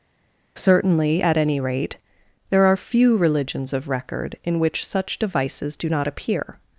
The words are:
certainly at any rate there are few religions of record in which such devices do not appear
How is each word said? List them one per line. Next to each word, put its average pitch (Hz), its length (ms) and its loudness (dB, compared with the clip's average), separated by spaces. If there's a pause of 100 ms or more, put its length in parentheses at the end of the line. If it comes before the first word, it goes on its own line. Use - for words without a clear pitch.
(560)
certainly 170 680 2
at 160 160 2
any 151 220 0
rate 131 380 -4 (520)
there 190 160 4
are 190 120 4
few 240 400 2
religions 147 560 0
of 143 160 -6
record 127 560 -6
in 170 140 0
which 160 260 0
such - 340 -4
devices 147 560 -4
do - 140 -6
not 147 180 0
appear - 520 -6 (200)